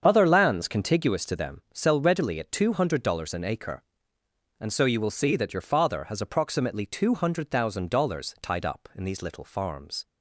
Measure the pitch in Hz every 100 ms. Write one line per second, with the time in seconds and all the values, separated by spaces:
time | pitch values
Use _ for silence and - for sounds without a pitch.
0 | - 214 175 180 185 92 - 107 - 165
1 | 143 92 - 85 73 71 _ - 160 151
2 | 156 185 127 80 - - 214 214 175 151
3 | 101 85 78 87 90 110 - 65 _ _
4 | _ _ _ _ _ _ 110 - 135 113
5 | 107 - 143 165 107 92 - 147 165 78
6 | 69 101 107 - 156 - 123 104 101 -
7 | 214 233 170 170 151 127 113 95 87 123
8 | 147 78 - - - 87 82 - - -
9 | 95 95 87 - - 101 95 73 73 -
10 | - _